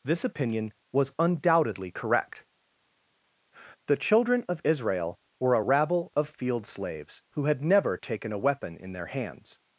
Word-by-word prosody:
This 160 Hz, +6 st, 0 dB
opinion 115 Hz, -, -2 dB, 0.2 s
was 135 Hz, 0 st, +1 dB
undoubtedly 165 Hz, -, +3 dB
correct. -, -, -1 dB, 1.4 s
The 145 Hz, -, +3 dB
children 245 Hz, +3 st, +4 dB
of 175 Hz, -3 st, -3 dB
Israel 95 Hz, -, 0 dB, 0.2 s
were 125 Hz, 0 st, +3 dB
a 115 Hz, -, +5 dB
rabble 150 Hz, +9 st, +2 dB
of 150 Hz, 0 st, +1 dB
field 125 Hz, -6 st, -3 dB
slaves 75 Hz, -6 st, -8 dB
who 145 Hz, -1 st, -3 dB
had 150 Hz, -3 st, +2 dB
never 190 Hz, +7 st, +3 dB
taken 110 Hz, -2 st, -6 dB
a 105 Hz, -, -3 dB
weapon 135 Hz, -9 st, -1 dB
in 95 Hz, 0 st, -12 dB
their 90 Hz, -2 st, -7 dB
hands. -, -, -7 dB
135 Hz, 145 wpm, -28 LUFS, 110-165 Hz, 1.4 s, a